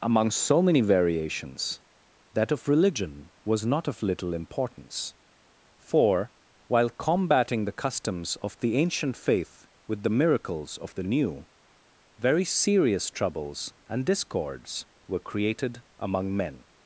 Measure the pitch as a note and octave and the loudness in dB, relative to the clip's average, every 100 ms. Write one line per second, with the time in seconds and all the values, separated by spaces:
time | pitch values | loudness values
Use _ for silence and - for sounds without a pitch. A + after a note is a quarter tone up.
0 | A2+ A2+ A2 - - D3 F#3 D3+ G#2 F#2+ | 2 2 2 0 2 4 6 4 6 6
1 | F2 E2 D#2 - C#2 C2+ - - _ _ | 4 2 -2 -6 -10 -8 -8 -8 _ _
2 | _ _ _ A2 A2 D3 - D3 G3 B2+ | _ _ _ -2 0 0 2 4 4 2
3 | F2 C#2+ C#2+ _ G#2+ A2 A2 D3 D3+ - | -6 -8 -18 _ 0 0 2 0 -2 -2
4 | G2+ F2+ F2+ E2+ E2 - B2+ - - - | -2 0 -2 -4 -4 -4 -4 -6 -12 -10
5 | - - _ _ _ _ _ _ - D#3+ | -10 -14 _ _ _ _ _ _ 0 4
6 | A2+ F#2 A2 _ _ _ _ A#2+ A#2+ - | 4 4 0 _ _ _ _ 2 2 0
7 | - F3+ F3+ C#3 A#2+ A#2 G2+ - C3+ - | 0 0 2 0 0 -2 -2 -4 -6 -4
8 | - F2+ E2+ - G#2 - A#2+ A#2+ E3+ - | -6 -6 -8 -8 -8 -4 -2 0 0 -2
9 | C#3+ A#2+ - G#2 E2 - - _ - G#2 | -6 -4 0 0 0 -14 -20 _ -8 -4
10 | G#2 A2+ E3 C3+ - D#2+ D2 - D#2+ - | 0 2 2 2 -2 -8 -8 -12 -10 -8
11 | F#2 C3 A#2+ C#2 - _ _ _ _ _ | -2 0 -2 -4 -14 _ _ _ _ _
12 | _ - B2 D#3+ F#3+ - - G3+ C#3 F#2+ | _ -2 0 2 0 -2 2 4 4 2
13 | - - F#2+ D#2 D2 D2 - _ - A2+ | -2 -4 -4 -2 -8 -10 -12 _ -8 -4
14 | C3 F#3+ - F#2 D2+ B1+ - - - _ | -2 -2 -2 -4 -4 -8 -12 -14 -14 _
15 | - F#2 - G#2 G#2 A2 B2 A#2+ _ - | -6 -6 -4 -2 -2 -2 -6 -6 _ -10
16 | G2+ F#2+ G2 G2 E2+ C#2 - _ | -4 -2 -2 -2 -4 -8 -20 _